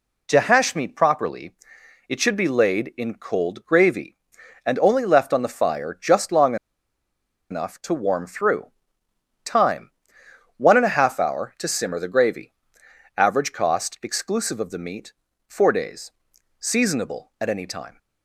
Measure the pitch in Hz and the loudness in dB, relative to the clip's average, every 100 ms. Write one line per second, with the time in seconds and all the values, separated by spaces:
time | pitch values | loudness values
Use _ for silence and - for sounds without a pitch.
0 | _ _ - 139 135 247 254 165 123 - | _ _ 2 2 4 2 2 -4 -8 0
1 | 160 151 87 65 80 _ _ - - _ | 0 2 -4 -8 -16 _ _ -20 -20 _
2 | _ 131 240 208 170 123 107 95 123 - | _ -2 -2 0 0 2 2 2 -4 -8
3 | 117 104 - 98 87 104 _ 165 185 104 | -10 -10 -6 -2 -2 -6 _ 4 4 0
4 | - _ _ _ - - 120 123 180 254 | -12 _ _ _ -20 -6 -4 2 2 2
5 | 226 147 - 135 120 - 92 76 76 90 | 4 4 4 -2 -2 -2 -2 -2 -8 -8
6 | - 196 - 165 139 117 _ _ _ _ | 2 2 4 2 2 0 _ _ _ _
7 | _ _ _ _ _ 87 85 - - 160 | _ _ _ _ _ -8 -8 -10 -8 -4
8 | 98 90 87 - 208 113 - _ _ _ | -2 -2 -4 -2 -2 -2 -6 _ _ _
9 | _ _ _ _ - 233 165 73 55 _ | _ _ _ _ -2 2 2 0 -12 _
10 | _ _ - - _ _ 139 233 233 156 | _ _ -20 -20 _ _ 4 6 2 2
11 | 131 - 78 67 113 _ 170 - 101 85 | 0 0 -4 -4 -10 _ -8 -6 -6 -6
12 | 90 123 120 90 - _ _ _ _ _ | -2 2 0 -2 -18 _ _ _ _ _
13 | _ - 101 113 143 - 90 85 - - | _ 0 0 0 -4 -2 0 0 -4 -12
14 | 104 - - 220 - 123 95 92 87 104 | -8 -8 -4 -4 -4 -6 -8 -8 -10 -12
15 | - _ _ _ _ - 190 104 - - | -16 _ _ _ _ 2 2 4 -4 -12
16 | - _ _ _ _ _ - 233 233 139 | -20 _ _ _ _ _ -4 0 0 -2
17 | 95 69 - _ 110 101 90 95 62 _ | -4 -8 -12 _ -6 -4 -8 -14 -14 _
18 | _ _ | _ _